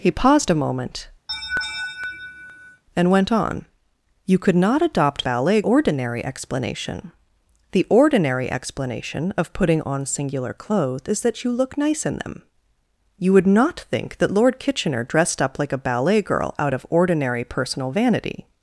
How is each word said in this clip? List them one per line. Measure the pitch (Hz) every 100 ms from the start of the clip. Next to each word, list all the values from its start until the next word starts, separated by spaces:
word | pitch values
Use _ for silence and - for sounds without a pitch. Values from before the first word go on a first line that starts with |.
He | 190
paused | - 277 294 -
a |
moment, | 156 131 127 127 - - - - - - - 740 784 740 740 740 740 - - - - - _ _ -
and | 175
went | 190 196
on: | 226 - - - _ _ _ _ _
"You | - 185
could | - 175
not | 190 277
adopt | 339 196 143 -
ballet | 131 123 147 214
ordinary | 190 269 302 143 123 120
explanation. | - - - 135 113 - - - 165 _ _ _ _ _ _
The | 190 -
ordinary | 208 302 262 147 127 127
explanation | 127 - - 127 113 - 156 170 196
of | 170
putting | - 180 160
on | - 139
singular | 135 - 139 135 123
clothes | - - 214 131 131 -
is | 208
that | 240 -
you | 247
look | 240 262 -
nice | 294 302
in | 151 -
them; | - - _ _ _ _ _ _ _ _
you | 180
would | 190 185
not | 202 302 -
think | - - - -
that | 180
Lord | 196 254 254
Kitchener | - 269 175 120
dressed | 123 156 175 -
up | 135 -
like | 147
a | 131
ballet | 131 123 147 214
girl | - - - -
out | 143
of | 131 -
ordinary | 165 180 160 131 120
personal | 120 - 123 - 131
vanity. | 160 247 180 - - - _